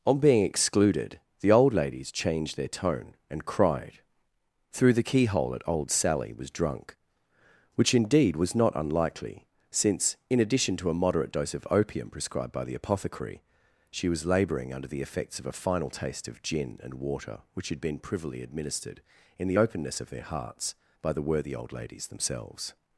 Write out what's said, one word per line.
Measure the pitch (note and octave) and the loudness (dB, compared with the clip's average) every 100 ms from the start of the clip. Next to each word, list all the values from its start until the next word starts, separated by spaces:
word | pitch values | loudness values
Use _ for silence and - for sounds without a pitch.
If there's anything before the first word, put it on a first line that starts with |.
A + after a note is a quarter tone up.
On | - C#3 | 2 6
being | D3 A#2 | 6 6
excluded, | F#2+ - - G#2 G2+ D#2 G#1 - _ _ | 4 0 2 6 4 4 -4 -12 _ _
the | G2 | 6
old | A2 C3+ | 8 8
ladies | G#2 C#2+ B1+ C2+ | 4 -2 -6 -8
changed | - F#2+ D#2+ D#2 - | -4 -2 0 -4 -6
their | C#2 | -6
tone, | - F#2 C2 G#1 _ _ | -2 -2 -2 -8 _ _
and | D#2 | -10
cried | - - F#2 C2+ - - _ _ _ _ _ _ _ | -6 4 4 4 -6 -20 _ _ _ _ _ _ _
through | - B2+ | 4 4
the | A#2 | 4
keyhole | - C3+ A#2+ G2 B1+ | 2 2 4 2 0
at | B1 - | -4 -2
old | E2 C2+ | -2 0
Sally | - F2+ D2+ A1 | 0 2 0 -2
was | A1 C2+ | -10 -12
drunk; | - D#2+ B1+ - - _ _ _ _ _ _ _ | -2 -2 -2 -10 -20 _ _ _ _ _ _ _
which, | - B2 | 0 4
indeed, | B2 G#2+ D3+ A#2 | 4 6 4 4
was | D#2 F2+ | 2 0
not | A#2 A2+ | 4 2
unlikely; | - D2+ E2 D#2 - A1+ G1+ _ _ _ | 2 0 0 0 -4 -12 -12 _ _ _
since, | - G#2+ F#2 - - _ | 0 2 2 0 -2 _
in | B2 | 2
addition | G#2+ C3 - F2 | 4 2 0 0
to | F2 | 0
a | |
moderate | E2 F2+ E2+ A#1+ | 2 2 2 0
dose | D#2 D2 | -4 -4
of | - - | -6 2
opium | G2 G#2+ D#2 G#1+ | 2 2 -4 -8
prescribed | D2 - - B1 | -8 -6 -6 -4
by | B1+ | -6
the | B1+ | -6
apothecary, | B1 - G2 - - A#1 G1+ _ _ _ _ _ | -8 -2 -2 -2 -8 -10 -10 _ _ _ _ _
she | - F2+ | -4 0
was | E2 | 0
labouring | E2 F#2 F#2+ C#2+ B1+ | 2 2 2 -2 -4
under | C2 C2+ | -10 -8
the | C#2 | -6
effects | C2+ - B1+ - | -4 -6 -6 -8
of | |
a | B1+ | -10
final | - F#2 F2+ C#2 | -4 -2 -2 -2
taste | - C#2 - - | -6 -8 -8 -12
of | A1+ | -10
gin | - D#2 C2 G1+ | -6 -4 -4 -8
and | B1 | -14
water | C2 C#2 C2+ A1+ G#1+ _ | -8 -6 -6 -8 -14 _
which | - - | -10 -8
had | D2+ | -6
been | D#2+ C#2+ | -4 -6
privily | - G2 D#2+ B1 | -6 -6 -6 -10
administered, | A#1+ D2+ D2 - - G1+ _ _ _ - | -10 -8 -6 -6 -10 -16 _ _ _ -6
in | F#2 | 0
the | F#2+ | 2
openness | A2+ F2 C#2 - | 2 0 -6 -8
of | B1 | -10
their | B1 - | -10 -8
hearts, | D#2 A1+ - - - _ _ | -8 -8 -10 -10 -10 _ _
by | E2 | -4
the | D#2 D2 | -2 0
worthy | D#2 C#2 | -2 -2
old | B1 A#1 | -8 -10
ladies | B1+ A1+ - - | -12 -12 -14 -14
themselves. | A1 - A#1+ G1+ - - _ _ | -8 -6 -6 -10 -12 -14 _ _